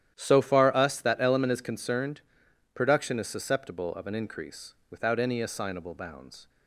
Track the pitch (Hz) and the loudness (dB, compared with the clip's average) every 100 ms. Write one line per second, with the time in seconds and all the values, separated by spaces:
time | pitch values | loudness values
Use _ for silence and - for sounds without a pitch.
0 | _ - - 139 - 135 131 131 139 - | _ -16 4 4 6 6 6 6 2 2
1 | 120 113 127 131 131 120 120 110 - 123 | -2 2 2 2 2 -2 -4 -8 -4 -4
2 | 139 147 _ _ _ _ _ - 123 147 | -4 -10 _ _ _ _ _ -2 2 2
3 | - 120 98 104 - 135 - 87 87 87 | 2 -4 -4 -8 -2 -4 -4 -8 -6 -6
4 | 92 107 110 - 71 - - _ _ - | -6 -6 -6 -10 -12 -14 -20 _ _ -4
5 | 113 117 123 120 113 - 101 90 85 82 | -2 0 0 -2 -6 -6 -6 -6 -10 -12
6 | 90 69 65 - - _ | -12 -14 -18 -20 -20 _